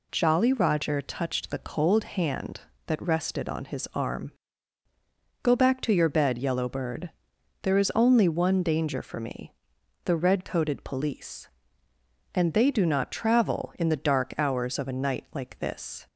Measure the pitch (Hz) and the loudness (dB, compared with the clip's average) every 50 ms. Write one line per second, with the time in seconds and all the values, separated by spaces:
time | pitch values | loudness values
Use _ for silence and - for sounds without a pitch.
0 | _ _ - - 175 156 156 170 214 254 262 247 180 151 151 151 - - 147 143 | _ _ -4 0 2 2 2 4 2 2 2 2 2 2 2 0 0 -2 -4 -4
1 | - - - - 170 165 - - - - - 139 - - - - 151 170 202 220 | -4 -6 -6 -6 -6 -4 -4 -8 -6 -6 -8 -8 -8 -6 -2 0 2 2 2 2
2 | 214 - - - 175 147 131 - - - - - - _ _ _ _ - 160 - | 0 -2 -4 -2 -2 0 -2 -4 -6 -8 -10 -12 -16 _ _ _ _ -4 -4 -2
3 | - 175 160 160 - - - 147 - - - - - - - 131 - - - 156 | 0 0 0 0 -2 -6 -6 -6 -4 -4 -6 -6 -6 -8 -8 -8 -8 -6 -4 -4
4 | 135 123 123 123 - 139 _ _ _ _ _ _ _ _ _ _ _ _ _ _ | -4 -2 -4 -6 -8 -10 _ _ _ _ _ _ _ _ _ _ _ _ _ _
5 | _ _ _ _ _ _ _ _ _ 240 247 240 254 262 262 262 - - 208 175 | _ _ _ _ _ _ _ _ _ 2 4 4 4 2 2 0 0 0 2 2
6 | 165 156 - 160 147 135 127 123 127 135 127 123 123 123 - 135 131 123 120 - | 2 2 2 2 2 2 0 0 -2 -2 0 0 -2 -2 -4 -4 -4 -4 -6 -8
7 | - 165 _ _ _ _ _ _ _ _ _ _ - 196 190 196 202 - - - | -10 -10 _ _ _ _ _ _ _ _ _ _ -2 2 2 2 2 2 2 4
8 | 240 254 254 233 202 170 156 165 175 185 190 190 170 170 156 160 160 151 156 - | 4 6 6 6 6 4 4 2 2 2 2 2 2 2 2 2 0 0 -2 -4
9 | - - - 120 113 - - - - - _ _ _ _ _ _ _ _ _ _ | -6 -6 -8 -8 -8 -8 -8 -10 -14 -16 _ _ _ _ _ _ _ _ _ _
10 | _ - 170 160 165 180 196 185 - - - 170 156 151 139 - - - 139 131 | _ 0 0 2 4 2 2 2 -2 -2 0 0 0 0 -2 -6 -6 -8 -4 -2
11 | 143 151 - - - - - - - _ _ _ _ _ _ _ _ _ _ _ | -2 -4 -4 -6 -14 -16 -16 -16 -18 _ _ _ _ _ _ _ _ _ _ _
12 | _ _ _ _ _ _ - 180 175 165 - 208 247 285 262 226 180 165 151 139 | _ _ _ _ _ _ 0 0 0 2 4 4 2 4 4 2 2 2 2 0
13 | - - - - - 220 233 240 208 151 120 - - - - - 170 165 160 147 | -2 -4 -8 -4 0 2 2 2 2 2 -2 -4 -4 -8 -4 -2 2 2 2 2
14 | - 147 139 131 127 - - - 151 139 131 127 123 123 - - 127 131 127 131 | 2 2 2 2 0 -2 -2 -2 -2 0 0 -2 -2 -4 -4 -4 -4 -4 -4 -2
15 | 135 139 131 - - _ - 139 127 - - _ - - - - - - - - | -2 -2 -2 -4 -6 _ -8 -8 -8 -8 -8 _ -6 -6 -6 -8 -12 -14 -14 -16
16 | - _ _ | -18 _ _